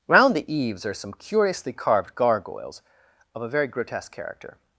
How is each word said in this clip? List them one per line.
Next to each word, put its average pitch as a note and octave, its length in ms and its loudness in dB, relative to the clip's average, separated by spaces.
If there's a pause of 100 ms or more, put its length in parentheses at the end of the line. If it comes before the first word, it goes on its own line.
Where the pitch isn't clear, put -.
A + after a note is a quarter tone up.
Round A3 280 8
the - 160 -4
eaves A#2+ 340 -2
are G2+ 80 -4
some G2+ 200 -10
curiously G3+ 600 -2
carved G#2 440 0
gargoyles, G2 680 0 (540)
of A2 60 -8
a A#2 60 -6
very C#3+ 200 -2
grotesque A2+ 440 -8
character. - 460 -12 (200)